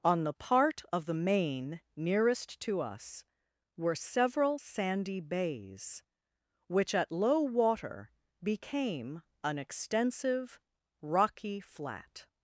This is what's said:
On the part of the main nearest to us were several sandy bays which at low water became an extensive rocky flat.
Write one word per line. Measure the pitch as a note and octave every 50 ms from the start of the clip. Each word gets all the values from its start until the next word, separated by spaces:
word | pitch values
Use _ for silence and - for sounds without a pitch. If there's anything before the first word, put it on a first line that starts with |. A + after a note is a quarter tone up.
| -
On | E3 F3 E3+ D#3
the | D3+ D3
part | _ - - B3+ B3+ C#4 D#4 - - - -
of | - F3 D3+
the | E3 E3 D#3+
main | E3+ F#3+ G3+ G3+ F3 D3+ C3+ C3 B2+ C#3 E3 F3 _ _ _
nearest | D3+ D#3+ F3 F#3+ G#3 A3 A#3+ B3 - - - - _
to | - A#3 G3+ F3
us | C#3+ A2 G2 G#2+ - - - - - _ _ _ _ _ _ _ _ _ _
were | - E3 E3+ D#3+
several | - - - - B3+ B3 B3 - D4 C#4+ C#4 D4
sandy | C#4+ - - - - G3 F#3+ F#3+ G3 F#3+ F#3+ F#3+ F#3+
bays | D#3+ D3 F3 F3+ F#3 E3+ C#3+ A2+ G2+ F#2+ G2 F#2+ - - - - _ _ _ _ _ _ _ _ _ _ _ _ _
which | _ E3+ G3 F#3+ - -
at | F#3+ - _
low | D#3+ E3+ G3+ A#3+ D4 D#4+
water | D4+ C4+ A#3 A#3+ A3+ A3+ A3+ A3 - A2 - G2 G#2 - _ _ _ _ _ _
became | E3+ G#3 A3 G#3 - - - C#4+ C4+ A#3 F3 C3+ A2+ B2 D3+ E3+ _ _ _ _ -
an | D3 D3
extensive | C#3+ C3+ - - - - - G#3+ A3 A#3+ B3+ - - - C4 B3+ B3+ B3+ B3 - - _ _ _ _ _ _ _ _
rocky | - D3+ D#3+ F3+ G#3 G#3+ _ - - G#3 G3+ G3+
flat. | - - - - D3 C3+ G#2+ F2+ - _ _ - - _ _ _